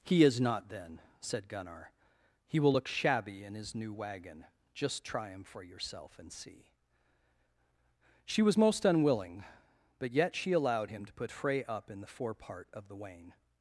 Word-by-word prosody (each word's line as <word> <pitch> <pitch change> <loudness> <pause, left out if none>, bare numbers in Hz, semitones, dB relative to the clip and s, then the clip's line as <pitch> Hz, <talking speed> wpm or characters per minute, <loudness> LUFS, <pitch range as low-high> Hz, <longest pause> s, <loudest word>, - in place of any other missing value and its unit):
"He 175 -4 +7
is 130 -4 +6
not 110 -5 0
then," 80 -3 -13 0.2
said 100 - -6
Gunnar. 90 -6 -12 0.6
"He 155 - +1
will 145 -2 +6
look 130 -1 +1
shabby 100 -3 0
in 100 0 -12
his 105 +1 -10
new 110 -1 -7
wagon. 105 -3 -11 0.3
Just - - -3
try 110 - -6
him 95 0 -15
for 95 - -16
yourself 90 0 -10
and - - -18
see." - - -15 1.5
She 215 - +1
was 210 -1 +5
most 220 0 +5
unwilling, 130 - +3 0.5
but 130 -2 -6
yet 160 +7 +2
she 185 - -2
allowed 120 - +1
him 105 -2 -11
to - - -21
put 120 -3 -8
Frey 135 -2 -2
up 110 -2 -8
in 100 -2 -13
the 105 - -14
forepart 115 -5 -9
of 105 -1 -15
the 100 - -15
wain. 90 -4 -15
110 Hz, 175 wpm, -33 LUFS, 100-135 Hz, 1.5 s, He